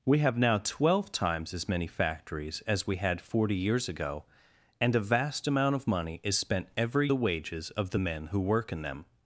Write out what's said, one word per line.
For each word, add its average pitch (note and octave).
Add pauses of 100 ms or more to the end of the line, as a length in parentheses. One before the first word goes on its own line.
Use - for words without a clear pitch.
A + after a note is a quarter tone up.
We C3+
have C#3+
now A#2+
twelve E3+
times E2
as F2
many F2
factories D#2
as G#2
we G2
had F2+
forty A2
years G#2
ago, D2+ (560)
and A#2+
a A#2+
vast A#2+
amount C#3
of C3
money E2
is G2+
spent F#2
every A#2+
the C#3
wages E2+
of G2
the G2+
men E2
who F#2+
work G#2
in D#2+
them. D2 (200)